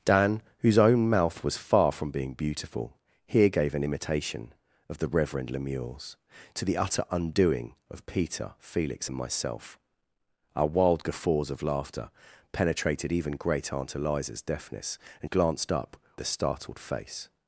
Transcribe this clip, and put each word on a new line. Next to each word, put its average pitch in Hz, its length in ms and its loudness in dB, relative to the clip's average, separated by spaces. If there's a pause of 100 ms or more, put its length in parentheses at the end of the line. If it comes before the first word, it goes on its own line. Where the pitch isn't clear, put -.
Dan, 101 380 4 (180)
whose 113 200 6
own 113 300 6
mouth 90 340 2
was 73 140 -2
far 90 340 4
from 76 180 -6
being 67 240 -4
beautiful, 73 640 -6 (280)
here 104 240 6
gave 73 260 2
an 71 80 0
imitation 73 720 -4 (360)
of 80 80 -8
the 78 100 -2
Reverend 69 440 0
Lemuel's, 67 680 -6 (380)
to - 100 -4
the 90 120 0
utter 92 340 -4
undoing 82 640 2 (160)
of - 160 -14
Peter, - 500 -4
Felix, - 540 -4
and 65 80 -6
myself. 62 600 -6 (760)
Our 73 120 2
wild 87 360 4
guffaws 76 480 0
of 67 120 -6
laughter 71 480 -4 (420)
penetrated 82 580 0
even 78 220 0
Great 71 400 -2
aunt 67 220 -6
Eliza's 73 460 -4
deafness, - 560 -8 (240)
and 76 80 -8
glanced 82 460 0
up 73 260 -4 (220)
a 64 60 -8
startled - 540 -4
face. - 500 -10 (180)